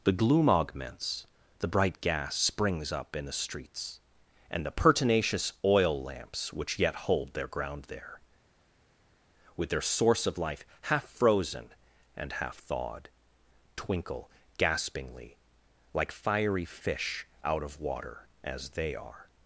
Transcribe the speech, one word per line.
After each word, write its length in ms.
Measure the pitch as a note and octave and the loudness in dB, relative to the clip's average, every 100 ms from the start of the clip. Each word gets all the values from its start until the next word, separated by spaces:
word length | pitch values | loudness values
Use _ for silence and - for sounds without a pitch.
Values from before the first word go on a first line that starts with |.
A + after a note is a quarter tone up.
The 80 | - | 4
gloom 380 | F#2 A2+ D#3 D3 | 4 4 6 6
augments; 760 | F2+ D#2 C#2 B1 - - - - _ _ _ | 6 2 -4 -12 -10 -8 -8 -12 _ _ _
the 80 | F2+ | 0
bright 340 | G2 F#2+ - | 2 2 2
gas 340 | F2 D#2 C#2 | -2 0 -4
springs 560 | - - - G#2 E2+ C#2+ | -2 -2 0 0 0 -4
up 240 | D2+ C2 | -6 -6
in 100 | D2+ | -8
the 140 | C#2 - | -6 -6
streets; 600 | - D#2+ B1 - - - _ _ _ _ - | -6 -8 -10 -12 -12 -12 _ _ _ _ -6
and 160 | - | -4
the 60 | D2+ | -4
pertinacious 840 | - D#3+ D3+ B2+ A2+ - G2 - - | 4 4 6 4 4 2 -2 -4 0
oil 380 | G2 G2+ F2 C#2+ | 4 6 6 0
lamps 480 | C2 B1+ A#1+ - - | -6 -12 -12 -10 -8
which 280 | - - - | -6 -6 0
yet 260 | E2+ - | 0 0
hold 300 | - E2 C2+ | 0 0 0
their 120 | - C#2 | -8 -6
ground 360 | C#2+ C#2+ C#2+ | -4 -6 -8
there, 360 | C#2 - - - _ _ _ _ _ _ _ _ _ _ _ _ - | -12 -14 -14 -18 _ _ _ _ _ _ _ _ _ _ _ _ -16
with 140 | - E2 | -6 -2
their 120 | D#2 | -2
source 440 | - - A#2 A2+ | -2 4 4 6
of 140 | G2 E2 | 2 -2
life 260 | D#2+ D2 - - | -4 -4 -12 -14
half 180 | - D3+ | -2 -2
frozen 680 | - - A#2+ G2+ E2 C2 A1+ - _ _ _ | -2 4 6 6 2 -6 -12 -20 _ _ _
and 180 | - C2+ | -10 -8
half 240 | - C2 - | -4 -6 -8
thawed, 540 | - B1+ B1 A#1 - _ _ _ _ _ _ | -4 -4 -4 -8 -18 _ _ _ _ _ _
twinkle 560 | - - F2+ - B1+ - _ _ - | -10 -2 -2 -2 -8 -8 _ _ 2
gaspingly 800 | E2+ D#2+ - C#2+ C2 B1+ A#1 - _ _ _ _ _ | 2 2 -2 -6 -8 -14 -18 -20 _ _ _ _ _
like 180 | - D#2 | -2 -2
fiery 540 | - - G#2+ G#2+ F#2+ | -2 0 2 2 0
fish 640 | E2+ - - D2+ - - - - | -2 -4 -4 -2 -4 -6 -10 -6
out 180 | D2+ D#2 | -2 0
of 180 | D2 C#2+ | -2 -6
water 480 | D2 B1 A#1+ A1+ - _ | -4 -4 -8 -14 -20 _
as 280 | - C2 C2+ | -10 -8 -8
they 240 | - D#2+ | -4 -4
are. 340 | A1+ A1+ - - _ | -4 -10 -16 -20 _